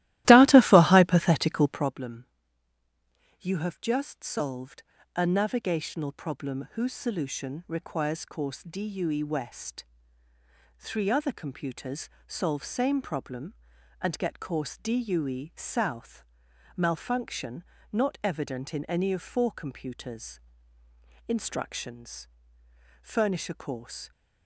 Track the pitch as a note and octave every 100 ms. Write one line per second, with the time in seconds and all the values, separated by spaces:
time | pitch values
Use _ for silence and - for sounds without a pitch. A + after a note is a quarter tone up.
0 | _ _ - A#3+ C4+ C4 - F#3 D#3+ F#3
1 | F3+ F3 - D#3 - - C#3+ - C#3 -
2 | B2 A#2 - _ _ _ _ _ _ _
3 | _ _ _ _ F3+ F#3 E3+ - - B3
4 | C#4 - - - C#3+ B2+ C3 - _ _
5 | _ - F3 F#3 G#3 B3 F#3+ E3 - -
6 | D3 - - C#3+ C#3 C3+ C3+ - B3 -
7 | A#3+ F#3+ C3+ - C3 D3 - E3 - E3
8 | D3+ D#3+ - - C#3+ - E3+ F#3 G#3+ G3
9 | E3+ D3+ D3+ D3 A#2+ - - - - _
10 | _ _ _ _ _ _ _ _ - A3
11 | G3 C4 D4 - D3 - C#3 - B2+ C#3+
12 | - - - - F3 D3 - - C4 C#4+
13 | - C#3 - B2+ D#3 - - - - -
14 | F#3 - F#3 - - E3 C#3+ - A3 B3
15 | A3+ F3 C#3 B2+ D#3 - - B3 F#3+ A#2+
16 | - - _ _ _ _ - - F3 E3
17 | - B3 A#3+ - A#2+ B2+ - - - G#3+
18 | C4+ - G3+ D#3 C#3+ B2+ C3 D3 - F3
19 | F#3+ F#3 - - A#3+ - D3 - C3 A#2+
20 | B2+ A2+ - - - - _ - - -
21 | - - - A3+ - - - - - A#2+
22 | A#2+ - - - - - - - - -
23 | - - G#3 F3+ - E3 - A#2+ A#2 -
24 | - _ _ _